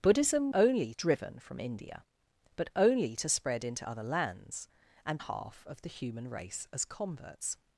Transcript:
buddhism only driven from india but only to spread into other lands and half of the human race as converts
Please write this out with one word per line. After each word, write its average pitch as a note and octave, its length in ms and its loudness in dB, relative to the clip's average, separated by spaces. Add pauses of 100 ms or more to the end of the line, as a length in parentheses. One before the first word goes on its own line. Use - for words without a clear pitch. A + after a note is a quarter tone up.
buddhism C#4+ 520 4
only G3+ 400 4
driven A#2+ 480 0
from - 200 -12
india - 440 -8 (540)
but - 180 -2
only G3+ 420 6
to - 120 -2
spread A#2+ 340 0
into A#2+ 260 -6
other A2+ 160 -6
lands A2+ 680 -4 (360)
and D3+ 160 -4
half - 500 -8
of - 160 -12
the - 60 -12
human A#2+ 400 -8
race F2+ 440 -10
as B2+ 120 -4
converts - 720 -8 (220)